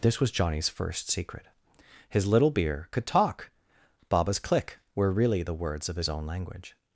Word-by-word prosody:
This 115 -1 +3
was 135 -5 +2
Johnny's 80 -5 +1
first - - -4
secret. - - -4 0.6
His 105 -2 +1
little 115 +9 +6
beer 80 - -1
could - - -3
talk! - - +2 0.6
Baba's 95 +3 +2
click - - -1 0.2
were 100 -1 +2
really 105 -2 +2
the 85 - -5
words 80 -1 -5
of 90 - -6
his 85 -2 -1
own 75 0 -5
language. 90 +2 -9
90 Hz, 175 wpm, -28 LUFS, 80-100 Hz, 0.6 s, little